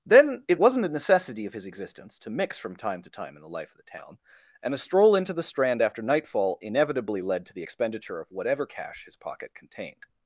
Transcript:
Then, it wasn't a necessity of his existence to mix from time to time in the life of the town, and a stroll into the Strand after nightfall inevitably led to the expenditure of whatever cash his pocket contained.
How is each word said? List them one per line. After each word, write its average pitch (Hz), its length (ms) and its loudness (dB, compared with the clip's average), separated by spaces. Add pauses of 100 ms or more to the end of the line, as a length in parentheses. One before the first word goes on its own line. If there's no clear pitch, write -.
Then, 262 420 8
it 175 140 2
wasn't 240 260 4
a 170 40 -2
necessity 147 560 0
of 95 80 -8
his 98 140 -12
existence 92 540 -14
to 113 100 -14
mix 151 280 -6
from 92 180 -10
time 92 260 -8
to - 80 -20
time 73 260 -14
in 73 60 -20
the 78 60 -20
life 82 220 -10
of - 60 -20
the - 60 -20
town, - 360 -18 (440)
and 135 120 -4
a - 20 -6
stroll 202 380 4
into 185 180 0
the 165 100 -4
Strand 127 380 0
after 110 220 0
nightfall 110 580 0
inevitably 110 600 -2
led 92 260 -2
to - 60 -20
the 90 100 -12
expenditure 107 580 -6
of 80 120 -12
whatever 131 340 -4
cash - 400 -12
his - 120 -20
pocket - 360 -12
contained. - 540 -18 (180)